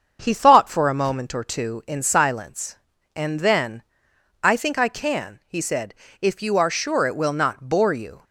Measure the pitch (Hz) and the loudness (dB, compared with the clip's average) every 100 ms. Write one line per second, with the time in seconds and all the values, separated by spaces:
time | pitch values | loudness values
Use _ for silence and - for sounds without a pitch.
0 | _ - - 214 277 254 - 175 147 139 | _ -8 -4 4 8 8 6 0 0 0
1 | 135 135 123 127 113 - 113 113 - 143 | -2 -4 -6 -8 -6 -6 -6 -6 -8 -6
2 | 135 165 143 120 80 - - - _ _ | 0 2 2 -2 -10 -14 -14 -16 _ _
3 | _ - 151 156 190 202 120 113 _ _ | _ -8 -6 0 2 2 0 -10 _ _
4 | _ _ _ _ 180 233 311 277 240 - | _ _ _ _ 0 0 -2 -2 -2 -2
5 | 294 233 98 101 _ 175 - 139 107 - | -4 -4 -8 -18 _ -8 -4 -4 -4 -14
6 | - _ 196 - 214 196 165 - 285 302 | -20 _ -4 -2 -2 2 2 -2 -2 0
7 | 135 - 151 147 143 - 131 175 220 135 | 0 0 -2 0 -2 -2 -2 0 2 -2
8 | 98 - _ | -8 -16 _